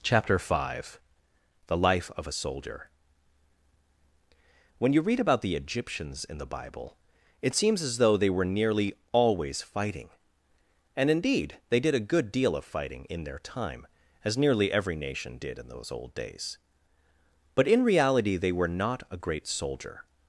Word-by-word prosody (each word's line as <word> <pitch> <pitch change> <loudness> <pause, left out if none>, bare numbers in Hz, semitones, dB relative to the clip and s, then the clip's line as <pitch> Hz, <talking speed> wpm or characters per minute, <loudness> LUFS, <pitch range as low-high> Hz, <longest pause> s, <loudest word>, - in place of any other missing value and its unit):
CHAPTER - - +4
five - - -3 0.7
THE 85 - 0
LIFE 90 0 +3
OF - - -7
A - - -9
SOLDIER 70 +1 -6 1.9
When 125 +4 +4
you 160 - +6
read 230 +8 +1
about 250 - +3
the 95 -4 -1
Egyptians 70 - -6
in - - -13
the - - -9
Bible, - - -11 0.5
it 130 0 0
seems 210 +2 +4
as 125 -5 -1
though 110 -4 +7
they 100 -1 +3
were 95 0 +1
nearly 105 +1 +1 0.2
always 110 - +3
fighting; 105 0 -6 0.9
and, 135 +3 +3
indeed, 215 +13 +1
they 120 - +4
did 155 +1 +2
a 110 -6 0
good 165 -12 +1
deal 130 0 +2
of - - -7
fighting 65 +1 -7
in 85 -2 -7
their 70 -2 -10
time, - - -8 0.4
as 105 +4 -1
nearly 130 -9 +4
every 100 -5 +1
nation 65 -4 -7
did - - -9
in - - -14
those 65 - -12
old 60 0 -10
days. - - -7 1.0
But 130 - +5
in 245 +3 +7
reality 135 - +4
they 90 0 0
were 90 -1 +1
not 100 +9 -2
a 90 - -9
great 75 -3 -5
soldier 65 -2 -5
105 Hz, 165 wpm, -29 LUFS, 85-130 Hz, 1.9 s, though